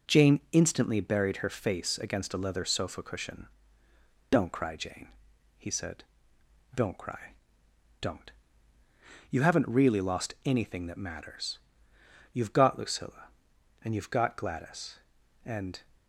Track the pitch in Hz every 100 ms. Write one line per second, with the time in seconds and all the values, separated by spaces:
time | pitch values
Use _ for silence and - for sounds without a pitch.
0 | - 156 143 143 _ 165 160 - 120 110
1 | 95 104 98 95 101 - 113 90 - -
2 | 107 101 92 92 95 92 85 - 92 -
3 | - 90 - - - _ _ _ _ _
4 | _ _ _ 254 85 - 82 80 - -
5 | - - - _ _ _ 107 - 87 90
6 | - _ _ _ _ _ _ - 104 -
7 | - - - - _ _ _ _ _ _
8 | 101 71 - - _ _ _ _ _ _
9 | - - - 131 156 170 117 120 135 104
10 | 95 90 - - 139 127 101 92 87 85
11 | 95 80 - - - - _ _ _ _
12 | - - - 123 107 - 131 - 107 -
13 | - - - _ _ _ _ _ 113 107
14 | - 123 117 - 101 80 80 - - -
15 | _ _ _ _ - 110 95 90 - _